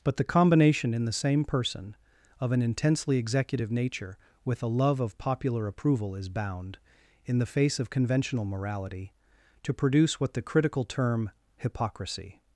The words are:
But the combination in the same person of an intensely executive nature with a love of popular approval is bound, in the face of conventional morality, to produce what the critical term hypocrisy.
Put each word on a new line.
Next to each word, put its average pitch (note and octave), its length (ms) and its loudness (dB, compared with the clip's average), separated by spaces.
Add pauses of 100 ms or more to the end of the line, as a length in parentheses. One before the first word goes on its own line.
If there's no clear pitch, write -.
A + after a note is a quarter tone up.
But C#3 140 0
the C3+ 60 0
combination D#3+ 680 6
in A#2 120 0
the A2+ 60 -2
same C#3+ 340 0
person G#2+ 500 -4 (440)
of B2 120 0
an B2 100 4
intensely C3+ 560 2
executive A#2 540 -2
nature A#2+ 460 -4 (260)
with B2+ 200 -4
a A#2+ 40 -2
love C3 320 2
of A#2 180 -4
popular B2 500 -2
approval G#2 480 -2
is F#2+ 120 -8
bound, F#2+ 520 -8 (460)
in B2 120 0
the A#2+ 80 2
face C#3+ 340 0
of B2 120 -4
conventional B2+ 540 0
morality, F#2+ 680 -6 (500)
to C3+ 100 -2
produce D3 460 2
what C3+ 140 -2
the A#2+ 80 -4
critical D3 420 0
term A#2 460 -2 (280)
hypocrisy. - 840 -8 (140)